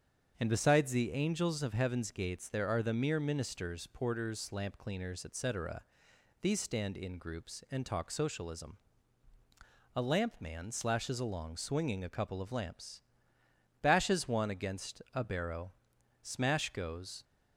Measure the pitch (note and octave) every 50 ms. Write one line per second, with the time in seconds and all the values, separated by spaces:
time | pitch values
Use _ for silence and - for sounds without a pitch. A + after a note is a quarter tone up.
0 | _ _ _ _ _ _ _ - A2+ A2 A#2 G#2+ - D3 D3 D3+ D3 C3 B2 B2
1 | A#2+ G2+ - C3+ D3 D#3+ E3+ D#3 F3 E3+ D#3+ D3 D3 B2 G#2 A2+ B2+ B2 B2 B2
2 | A2+ - - - F#2+ F2+ F2+ - - - - G#2+ G2+ F#2 A2+ A#2 A2 A#2 A2+ A#2
3 | B2+ D3 D#3 D#3 D3 C#3+ D3 D3 A#2+ - - - F#2+ E2+ E2+ E2 - - - -
4 | C3 A#2+ A#2 A2+ A#2 A2+ A2 - - - G2+ G2+ G2+ G2 - - - A2 G2 F#2
5 | F#2 F2+ F2+ - - - - - - B2+ A2+ F#2+ D#2+ - - - - _ _ _
6 | - - - - _ _ _ _ - F#3 G#3+ G3 - - - A2 G#2 G2 F#2+ -
7 | F#2 F2+ F2+ F2 - E2+ D#2+ E2 - - - - - _ C#3 C3 B2+ - A2 E2+
8 | E2 - - - - D#3 - - F2 E2+ E2 E2 D#2+ - G2+ - _ _ _ _
9 | _ _ _ _ _ - - - - _ _ _ - - - - _ _ _ C3
10 | B2 B2 D3+ G3 A3+ A#3 - - F#2+ D#2+ D#2+ E2 F2 G#2 - - - A#2 A2+ A2+
11 | - - C3 A#2 B2+ A2+ F#2+ F2 D#2+ D#2+ E2 F2+ - - C#3 D3+ E3 C#3+ G2+ F#2+
12 | F#2 E2+ - - G#2 - F#2+ F#2 F#2+ G#2 B2 B2 G2+ E2 - - - - - -
13 | _ _ _ _ _ _ _ _ _ _ _ _ _ _ _ _ - D3 E3 F3+
14 | - - G3 E3+ - - A#2 A2 G#2+ G#2 G2+ F#2 G2+ F#2+ F#2+ F#2+ - - - -
15 | - - - C3 B2 G#2+ G2 F2+ F2 E2+ E2 E2 F2 F#2+ - _ _ _ _ _
16 | _ _ _ _ _ - - - B2+ C3 D3+ D3+ - - - G#2 F2+ E2 D#2+ F2
17 | F#2 - - - - _ _ _ _ _ _